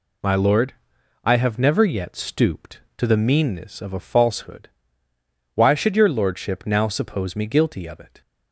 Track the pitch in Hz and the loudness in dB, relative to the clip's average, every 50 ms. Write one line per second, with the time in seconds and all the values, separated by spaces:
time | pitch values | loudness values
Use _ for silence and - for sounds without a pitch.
0 | _ _ _ _ - 98 95 98 98 101 101 110 127 131 _ _ _ _ _ _ | _ _ _ _ -2 0 0 2 2 2 2 2 0 -2 _ _ _ _ _ _
1 | _ _ _ _ _ - 120 120 123 127 107 110 123 143 156 196 220 190 131 98 | _ _ _ _ _ 2 2 2 2 -2 -2 0 0 2 4 2 2 2 0 -4
2 | 85 - _ - - - _ - 127 92 80 - - - - - _ _ _ - | -8 -8 _ -14 -14 -12 _ 0 0 0 0 -4 -12 -20 -20 -20 _ _ _ -6
3 | - 113 113 107 107 120 139 156 160 131 95 90 - - - - 101 98 95 92 | 0 2 2 2 2 2 2 2 0 -2 -4 -6 -10 -14 -14 -12 -10 -8 -8 -10
4 | - - - 120 120 120 110 - - - 82 - - _ _ _ _ _ _ _ | -10 0 2 2 2 2 0 -6 -12 -14 -18 -18 -20 _ _ _ _ _ _ _
5 | _ _ _ _ _ _ _ _ _ _ _ 107 113 131 151 147 - 220 185 214 | _ _ _ _ _ _ _ _ _ _ _ 2 4 4 2 2 -2 -2 2 4
6 | 214 190 143 110 101 95 90 - - - 95 - - 107 104 107 110 107 - - | 2 2 2 0 -2 -2 -2 -4 -6 -6 -6 -6 -2 -2 0 0 0 -2 -2 -6
7 | 127 - - 101 92 90 - 104 107 113 135 147 160 156 - 98 87 80 - - | -8 -6 -4 -4 -4 -4 -4 -6 -6 0 0 0 0 0 -4 -10 -12 -12 -14 -16
8 | - _ _ - _ _ _ _ _ _ | -20 _ _ -20 _ _ _ _ _ _